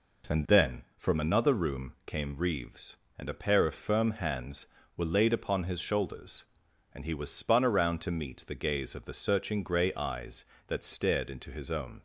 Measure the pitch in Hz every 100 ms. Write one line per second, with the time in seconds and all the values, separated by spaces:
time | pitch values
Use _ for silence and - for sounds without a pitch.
0 | _ _ - 78 73 101 69 62 - _
1 | - 78 78 104 131 117 80 65 65 -
2 | - 78 71 69 87 73 57 - - -
3 | _ - - - 101 101 82 - - 107
4 | 113 - 82 65 64 71 - - _ -
5 | 82 95 113 113 - 98 87 90 - 104
6 | 98 - - - - _ _ _ _ -
7 | 71 76 71 - - 117 127 98 85 85
8 | - 85 71 62 - 73 76 73 65 73
9 | - - - 101 - 107 87 87 90 -
10 | 69 62 60 - - - _ 78 - -
11 | 98 78 62 65 - 67 76 78 64 55